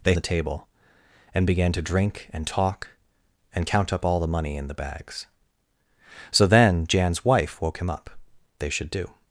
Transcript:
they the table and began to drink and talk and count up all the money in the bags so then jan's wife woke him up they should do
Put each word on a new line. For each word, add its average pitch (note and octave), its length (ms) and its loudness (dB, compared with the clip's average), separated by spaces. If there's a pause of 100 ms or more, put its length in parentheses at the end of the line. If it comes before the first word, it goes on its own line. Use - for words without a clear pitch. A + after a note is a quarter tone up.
they F#2+ 120 4
the E2 140 -4
table D2+ 380 -4 (640)
and F#2 120 2
began F2 280 2
to F2 80 -2
drink F#2+ 500 -2
and - 140 -8
talk - 420 -2 (680)
and F2 140 -2
count G2+ 280 0
up F#2 120 -4
all F2+ 140 2
the E2+ 80 0
money D#2+ 300 -4
in C#2+ 100 -8
the C#2+ 80 -10
bags - 520 -12 (1040)
so G#2 160 6
then F#2 400 6
jan's F2+ 380 0
wife A#2+ 360 0
woke D#2+ 200 -4
him F2+ 80 -4
up - 220 -10 (500)
they D2+ 100 -6
should - 200 -6
do F2+ 220 -8 (180)